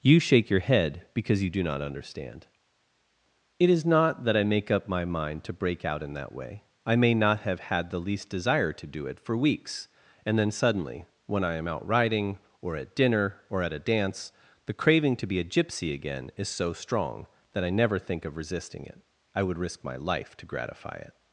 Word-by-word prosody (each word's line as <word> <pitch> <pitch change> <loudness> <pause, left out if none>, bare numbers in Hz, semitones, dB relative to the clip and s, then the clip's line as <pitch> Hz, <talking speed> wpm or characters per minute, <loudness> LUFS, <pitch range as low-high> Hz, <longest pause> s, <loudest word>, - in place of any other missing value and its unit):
You 150 +5 +10
shake 130 -8 +5
your 95 -2 +4
head 85 -1 +2
because 110 -4 +1
you 95 - -1
do 95 - -1
not 75 -5 -2
understand. 70 -1 -10 1.1
It 180 0 +7
is 170 -3 +5
not 160 -4 +4
that 110 -2 +3
I 105 - +5
make 105 0 +1
up 100 -1 +2
my 90 -2 -1
mind 80 -3 -4
to 85 - -10
break 90 -2 -2
out 75 -1 -2
in 75 -1 -8
that 70 -3 -9
way; 105 +1 -11 0.2
I 115 - +4
may 120 -1 +6
not 105 -1 +4
have 95 -4 -2
had 85 0 -2
the 90 - -3
least 100 +3 -4
desire 95 -3 +1
to - - -14
do - - -8
it - - -8
for 115 - -3
weeks, 145 +5 0 0.4
and 110 +1 +2
then 105 0 +2
suddenly, 105 - 0 0.2
when 100 -2 -1
I 85 -2 0
am 80 +1 -5
out 80 -3 -5
riding, 110 -2 +2 0.2
or - - -5
at - - -10
dinner, 105 -6 +3
or 95 - -1
at 85 -2 -1
a 75 - -7
dance, 105 0 -1 0.4
the - - -3
craving 155 -5 +5
to - - -6
be 95 -2 -1
a - - -2
gypsy 90 - 0
again 70 -2 -7
is - - -4
so 85 -1 -2
strong - - -4 0.2
that - - -2
I 95 +6 +1
never 105 -5 +4
think 85 -4 -6
of 80 -1 -8
resisting 80 0 -8
it; - - -18 0.3
I 100 - +1
would 90 -3 -2
risk 90 -1 -6
my 65 -2 -7
life - - -4
to - - -16
gratify - - -8
it. - - -15
95 Hz, 215 wpm, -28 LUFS, 85-110 Hz, 1.1 s, You